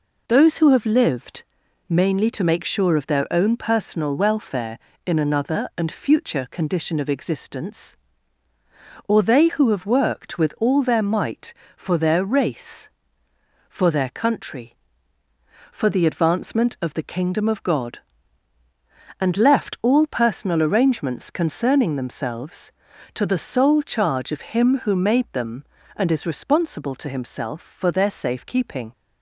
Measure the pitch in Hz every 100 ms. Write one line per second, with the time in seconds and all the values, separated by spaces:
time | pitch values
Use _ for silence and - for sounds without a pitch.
0 | _ _ - 240 320 - 311 254 220 226
1 | 214 123 - - _ _ _ _ _ 170
2 | 190 190 226 - 170 170 - - 185 156
3 | - 143 139 175 208 233 - 226 - 170
4 | 147 143 202 214 - 127 113 113 _ _
5 | - 160 147 147 143 160 - - 165 -
6 | - 302 - 143 127 - 156 180 - 156
7 | 143 135 - - - 135 180 - - -
8 | _ _ _ _ _ _ _ _ - -
9 | - 208 196 254 330 - 254 202 202 254
10 | 147 113 - - 156 - 240 277 254 233
11 | 202 214 131 - - - - _ - 170
12 | 160 170 196 269 185 117 - - - _
13 | _ _ _ _ _ _ _ - 180 147
14 | 131 - 233 220 - 135 117 _ _ _
15 | _ _ _ _ _ - - - 214 180
16 | 165 - 165 180 - 220 240 - 165 -
17 | - - 180 190 214 220 - 151 120 -
18 | _ _ _ _ _ _ _ _ _ _
19 | - - 190 175 247 277 - - 240 285
20 | 311 - 233 170 190 165 156 208 269 240
21 | 135 127 - - 165 - 240 277 190 143
22 | 127 - 131 117 147 - - _ _ -
23 | - - 190 185 - 247 277 302 - -
24 | 180 131 - 151 - 233 247 262 - 190
25 | 190 247 240 127 113 120 - _ _ -
26 | 180 160 170 147 - 311 339 - 139 131
27 | 139 131 120 - 113 160 - - 180 180
28 | 202 - 135 127 - 254 - 139 113 -
29 | _ _